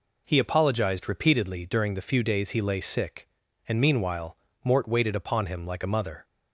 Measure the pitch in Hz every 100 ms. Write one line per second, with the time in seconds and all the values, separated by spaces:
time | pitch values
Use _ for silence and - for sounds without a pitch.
0 | _ _ - 139 120 156 151 117 101 95
1 | - 98 160 135 92 90 87 117 104 95
2 | - 131 113 101 101 117 101 95 - -
3 | 87 - - _ _ _ - 113 143 131
4 | 92 85 82 - _ _ 127 135 110 120
5 | 113 101 - 117 92 87 85 90 95 107
6 | 90 76 _ _ _